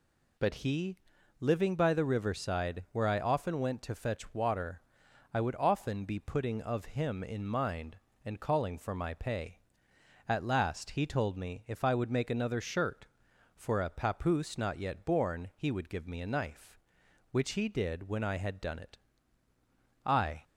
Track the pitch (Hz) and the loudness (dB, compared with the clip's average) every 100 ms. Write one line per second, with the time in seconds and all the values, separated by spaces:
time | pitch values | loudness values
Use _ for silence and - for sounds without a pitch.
0 | _ _ _ _ 107 - 131 147 185 190 | _ _ _ _ 0 2 0 0 -2 -6
1 | _ _ _ _ 127 165 190 175 165 160 | _ _ _ _ 4 6 4 4 4 6
2 | 143 123 104 90 - 90 87 87 - 113 | 4 4 2 0 0 0 0 -2 -6 0
3 | 107 104 117 143 - 160 131 123 - 110 | 2 4 2 0 0 -2 -2 -2 -6 -4
4 | 120 107 - 110 113 101 85 87 _ _ | -2 -2 -6 0 0 0 -4 -8 _ _
5 | - - - 117 117 - 147 185 - 101 | -20 -20 -6 -2 -2 2 2 2 -2 -4
6 | 98 101 - 147 127 110 - 117 - 120 | -2 -4 -2 -2 -2 -4 -2 -4 -4 -4
7 | 156 95 95 107 101 120 127 82 80 95 | -2 -4 -6 -6 -2 0 0 -2 -8 -14
8 | _ _ 107 104 - 151 110 110 - 92 | _ _ -10 -8 0 0 0 -4 -4 -4
9 | 85 82 127 104 82 - _ _ _ _ | -4 -4 -4 -4 -4 -12 _ _ _ _
10 | _ - - 113 104 131 90 - - - | _ -14 -2 -2 2 2 2 -2 -6 -2
11 | 147 131 104 92 90 90 - 113 131 123 | 0 2 0 -2 -6 -8 -8 0 2 2
12 | 117 123 120 117 120 117 - - 139 - | 2 0 0 0 0 -2 -2 0 -2 -4
13 | - _ _ _ _ _ - 107 87 - | -20 _ _ _ _ _ 0 2 0 0
14 | 110 - 170 160 151 - 107 85 95 85 | -2 2 2 2 0 -2 -2 0 -4 -4
15 | - 170 101 85 90 _ 151 101 82 92 | 2 2 2 0 -6 _ -2 -2 -2 -6
16 | 82 85 90 139 85 - - - _ _ | -4 -6 -2 -2 -4 -10 -20 -20 _ _
17 | _ _ _ 127 135 - 214 147 90 85 | _ _ _ 0 0 -2 -2 0 0 -2
18 | 92 107 107 95 101 92 85 82 - - | -4 -2 0 0 -2 -4 -6 -6 -10 -18
19 | _ _ _ _ _ _ _ _ _ _ | _ _ _ _ _ _ _ _ _ _
20 | - 135 82 78 - | 2 4 2 -4 -12